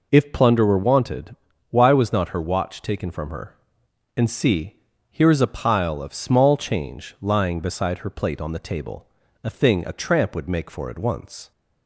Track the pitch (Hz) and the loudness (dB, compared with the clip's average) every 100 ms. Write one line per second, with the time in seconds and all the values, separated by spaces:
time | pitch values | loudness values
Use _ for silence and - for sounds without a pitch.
0 | _ 143 - - 123 120 107 98 101 135 | _ 4 4 2 4 6 4 4 4 2
1 | 117 65 - - _ _ _ 117 123 143 | 0 -8 -10 -20 _ _ _ 4 6 6
2 | 117 104 87 90 80 92 - - - 101 | 2 0 -2 -4 -2 -2 -4 -10 -8 -6
3 | 90 80 73 64 - _ _ _ _ _ | -6 -8 -8 -10 -12 _ _ _ _ _
4 | _ - 117 - 147 87 87 _ _ _ | _ -2 0 0 0 0 -2 _ _ _
5 | _ - 160 147 123 - 117 104 87 73 | _ 2 4 4 0 0 0 0 0 -4
6 | 69 - - 127 139 143 - 104 67 64 | -8 -12 0 4 4 2 -2 -4 -4 -12
7 | - _ 101 104 92 85 87 - 92 90 | -18 _ -2 0 0 -2 -4 -4 -4 -4
8 | 98 - 92 73 78 80 - 85 64 50 | -8 -6 -6 -4 -6 -8 -6 -8 -8 -14
9 | _ _ _ _ 113 - 135 95 - - | _ _ _ _ -10 0 2 2 -2 -10
10 | - 170 98 82 73 87 - - 65 58 | -2 0 0 -4 -4 -4 -4 -8 -8 -4
11 | 113 78 - - - _ _ _ | -4 -6 -10 -20 -20 _ _ _